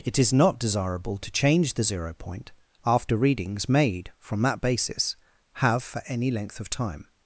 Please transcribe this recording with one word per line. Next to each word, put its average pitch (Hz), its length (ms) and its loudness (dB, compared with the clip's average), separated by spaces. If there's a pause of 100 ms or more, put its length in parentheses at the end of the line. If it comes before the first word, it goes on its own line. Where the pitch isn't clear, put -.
It - 140 0
is 131 160 4
not 151 260 6
desirable 98 600 -2
to - 120 -12
change 151 440 2
the 117 80 0
zero 87 300 -4
point 92 400 -12 (320)
after 117 300 2
readings 104 540 0
made 127 480 2
from - 240 -4
that 120 180 0
basis - 560 -2 (380)
have 123 300 2
for - 240 -10
any 127 240 -2
length 107 280 -6
of 104 120 -8
time. 82 400 -6 (140)